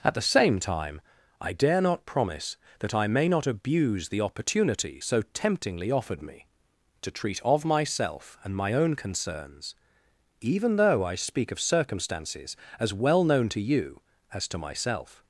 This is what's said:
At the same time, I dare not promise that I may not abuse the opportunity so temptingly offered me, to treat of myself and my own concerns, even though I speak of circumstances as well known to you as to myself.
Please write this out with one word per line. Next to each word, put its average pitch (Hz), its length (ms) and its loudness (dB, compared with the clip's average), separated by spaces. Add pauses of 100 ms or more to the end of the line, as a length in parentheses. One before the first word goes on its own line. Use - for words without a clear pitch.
At - 120 4
the 110 60 -2
same 117 380 4
time, 78 440 -4 (400)
I 90 120 -6
dare 160 280 4
not 175 240 0
promise 90 500 -2 (240)
that 104 140 -4
I 104 140 2
may 135 200 4
not 170 180 2
abuse 127 640 0
the 104 140 -2
opportunity 107 800 0
so 113 220 0 (100)
temptingly 95 580 -2
offered 110 300 -2
me, 73 240 -14 (560)
to - 80 -6
treat 101 340 -4
of 151 200 2
myself 143 800 -2
and 95 120 -6
my 98 180 0
own 156 220 2
concerns, 76 800 -8 (680)
even 208 340 2
though 190 280 4
I 90 120 -2
speak - 360 -4
of - 80 -8
circumstances 87 960 -2 (240)
as 110 120 0
well 143 320 4
known 135 260 4
to 107 100 -4
you 104 420 -2 (320)
as 95 140 -6
to 90 100 -8
myself. 78 720 -6